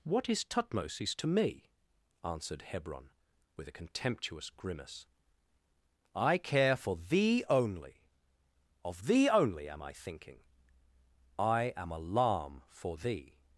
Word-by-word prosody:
"What 225 Hz, +9 st, 0 dB
is 220 Hz, -3 st, +2 dB
Tutmosis 240 Hz, -1 st, -3 dB
to 160 Hz, -, -4 dB
me?" 210 Hz, +6 st, +1 dB, 0.5 s
answered 85 Hz, -2 st, -7 dB
Hebron, 65 Hz, +1 st, -10 dB, 0.4 s
with -, -, -13 dB
a -, -, -12 dB
contemptuous -, -, -5 dB
grimace. 85 Hz, -8 st, -10 dB, 1.1 s
"I 165 Hz, +5 st, +4 dB
care 135 Hz, -6 st, +4 dB
for 95 Hz, -7 st, -4 dB
thee 205 Hz, -, +3 dB
only! 105 Hz, -, +1 dB, 0.8 s
Of 90 Hz, +4 st, -9 dB
thee 265 Hz, -, +6 dB
only 95 Hz, -, +3 dB
am 75 Hz, 0 st, -12 dB
I -, -, -11 dB
thinking, -, -, -14 dB, 1.0 s
I 115 Hz, +2 st, +2 dB
am 90 Hz, -2 st, -8 dB
alarm 80 Hz, -, 0 dB
for 85 Hz, -, -8 dB
thee!" 75 Hz, -, -6 dB
110 Hz, 120 wpm, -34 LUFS, -, 1.1 s, thee